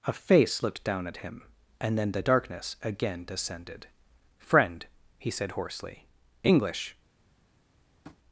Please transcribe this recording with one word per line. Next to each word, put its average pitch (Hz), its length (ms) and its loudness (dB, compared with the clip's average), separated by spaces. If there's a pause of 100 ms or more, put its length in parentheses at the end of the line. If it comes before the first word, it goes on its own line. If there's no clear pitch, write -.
A - 80 0
face - 520 4
looked 107 220 -4
down 92 220 -4
at 85 120 -10
him, 90 240 -12 (380)
and 113 180 0
then 104 140 0
the 98 100 -2
darkness 120 640 0
again 98 420 -4
descended. 87 640 -10 (500)
"Friend," 98 480 2 (320)
he - 120 -4
said 101 220 -4
hoarsely. - 560 -10 (360)
"English." 123 520 2 (1400)